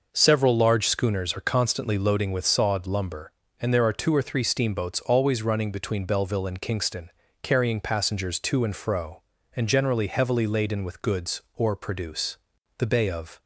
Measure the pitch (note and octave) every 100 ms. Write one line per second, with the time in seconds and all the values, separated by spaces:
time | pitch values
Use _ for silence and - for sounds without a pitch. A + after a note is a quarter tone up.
0 | _ - - D3+ C3+ A#2 A2+ A#2 - -
1 | A#2 G2+ F#2 - - B2+ B2 - - G#2
2 | G2+ G2+ G2 F#2 - - G#2+ G2 F#2 G2+
3 | F#2 D#2 D#2 _ _ _ B2 A#2+ A2+ -
4 | - D3+ - C3+ A#2+ - A2+ F#2+ F2+ -
5 | - B2 C#3 A#2+ A2 A2 G#2+ G2 - G#2
6 | F#2 G2 F#2+ G2+ F#2+ F#2 - A2 - F#2+
7 | E2 _ _ _ - C3 A#2+ A2 - G#2+
8 | - G2+ F#2 E2+ - C3+ A2+ G2 - F#2+
9 | D#2+ - _ _ _ - A2+ C3+ C3+ A#2
10 | G2+ - B2 A#2+ A2 A2 G#2+ G2+ F#2 -
11 | - F#2+ E2+ - _ - A2+ G2+ - F#2
12 | E2 D#2 - - _ _ _ - A#2 A#2
13 | G#2 E2+ E2 -